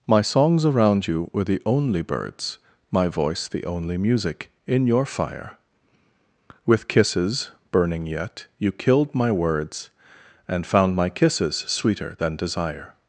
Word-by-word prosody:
My 110 -3 +6
songs 155 +7 +4
around 105 -9 +4
you 85 +1 -2
were 100 - -1
the 95 0 -1
only 130 -10 +1
birds, - - -6 0.3
My 90 -1 +2
voice 85 - -2
the - - -6
only 85 0 -4
music, 100 -6 -1 0.2
in 125 0 +2
your 125 +3 +3
fire - - -6 1.1
With 115 -2 +3
kisses, 105 +3 +2 0.2
burning 85 -2 +1
yet, 80 +1 -7
you 100 -2 0
killed 140 +6 +2
my 120 -2 +1
words 80 -5 -2 0.6
And 90 -2 -3
found 95 -1 +4
my 90 0 +1
kisses 165 - +1
sweeter - - -1
than 80 -1 -2
desire. 85 -3 -5
95 Hz, 140 wpm, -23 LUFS, 85-120 Hz, 1.1 s, My